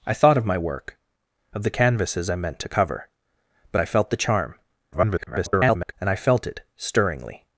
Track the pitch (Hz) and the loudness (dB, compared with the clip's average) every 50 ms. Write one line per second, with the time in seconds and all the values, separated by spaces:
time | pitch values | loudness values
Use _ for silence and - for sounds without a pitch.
0 | _ 131 135 - - 151 151 131 110 104 95 90 82 82 69 67 _ - - _ | _ -6 2 6 6 6 6 4 2 0 -2 -2 -2 -4 -6 -8 _ -16 -20 _
1 | _ _ _ _ _ _ _ _ _ _ - 104 104 113 - - 123 123 120 110 | _ _ _ _ _ _ _ _ _ _ -10 -4 -4 -2 0 2 2 2 4 2
2 | 92 - - 90 85 98 90 90 90 82 69 _ - - - 107 95 78 62 - | -2 -2 -2 -4 -2 -2 -2 -2 -4 -6 -6 _ -12 -4 0 0 2 2 0 -8
3 | - _ _ _ _ _ _ _ _ _ _ _ _ _ - 92 85 - - 110 | -10 _ _ _ _ _ _ _ _ _ _ _ _ _ -2 -2 -2 2 2 0
4 | 104 - - - - - 110 98 78 - - _ _ _ _ _ _ _ - - | 2 2 -2 -2 0 0 0 0 -2 -4 -10 _ _ _ _ _ _ _ -2 0
5 | - 104 92 85 - - - - 87 - - 95 127 131 113 90 87 - - _ | 0 2 0 -2 -4 -4 -4 -4 -2 0 2 2 4 2 2 0 -2 -8 -8 _
6 | 92 98 95 - - 131 127 117 - - - - - _ _ _ - - - 113 | -2 -2 -2 0 2 2 2 2 0 -6 -10 -12 -18 _ _ _ -10 -2 0 2
7 | 101 92 76 65 60 55 - - _ _ _ | 2 2 -2 -6 -12 -14 -16 -16 _ _ _